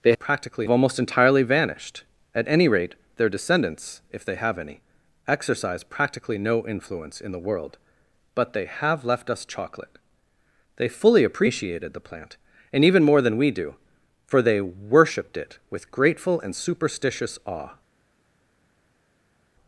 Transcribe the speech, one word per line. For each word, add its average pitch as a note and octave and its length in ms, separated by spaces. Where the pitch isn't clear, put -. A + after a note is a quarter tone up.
They A#2 100
practically B2 560
almost B2+ 300
entirely B2+ 420
vanished; B2+ 600
at A2+ 120
any D#3+ 220
rate F2+ 260
their A2+ 120
descendants, F#2+ 800
if - 120
they F#2+ 120
have G#2+ 240
any, D2 220
exercise A#2+ 560
practically - 540
no A2 300
influence E2+ 540
in G2+ 100
the F2+ 140
world, F2+ 340
but B2 180
they F#2+ 140
have D3+ 360
left A#2+ 280
us - 160
chocolate. - 500
They B2 140
fully G#3+ 340
appreciated F2 720
the - 120
plant, D#2+ 300
and C#3 140
even F#3 180
more D3 200
than A2+ 160
we C#3+ 100
do, E2+ 280
for C3 160
they G#2+ 180
worshipped G2+ 760
it - 180
with - 200
grateful D#3+ 520
and F#2+ 120
superstitious - 920
awe. D#2 300